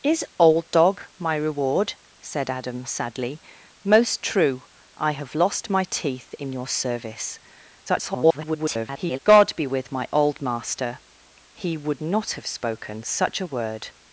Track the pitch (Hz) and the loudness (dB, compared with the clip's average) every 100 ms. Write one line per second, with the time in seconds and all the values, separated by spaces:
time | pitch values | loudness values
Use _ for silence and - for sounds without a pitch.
0 | 277 320 - - 165 160 - 170 175 196 | 2 0 -2 6 6 6 2 4 4 2
1 | - - 165 156 156 143 135 151 208 - | -12 -6 -2 0 0 0 0 2 0 -6
2 | _ _ - 151 135 131 127 123 127 - | _ _ -8 -4 -4 -4 -6 -8 -8 -6
3 | 123 120 127 151 - - - - 196 214 | -6 -4 -6 -6 -16 -20 -20 -8 4 4
4 | 240 - - 202 151 131 - - - - | 4 -2 -2 2 2 0 -12 -20 -20 -4
5 | 151 143 139 151 185 - - 190 185 - | -2 -2 -6 2 2 0 -2 -2 0 -4
6 | 147 127 - - 139 131 127 - 127 120 | -4 -6 -10 -10 -6 -6 -6 -4 -2 -4
7 | 117 110 - - - - - - - 185 | -6 -8 -10 -10 -20 -20 -20 -20 -4 -4
8 | - - 160 147 156 151 156 113 113 139 | -2 2 2 2 -4 -4 -2 -2 -6 -6
9 | 175 131 - 214 202 - 139 131 - 131 | -4 0 8 8 8 0 -2 -2 -4 -6
10 | 123 151 147 143 135 117 - - 120 131 | 0 2 2 0 -4 -4 -6 -6 -6 -6
11 | _ - - - _ - 175 160 147 143 | _ -20 -20 -20 _ -8 -4 -2 -2 -2
12 | 156 208 214 - - - 117 113 - 107 | 0 -2 -2 -8 -8 -4 -4 -4 -8 -10
13 | 113 - 185 - 180 131 110 110 - - | -6 -2 -2 -2 -6 -4 -4 -6 -10 -18
14 | - | -20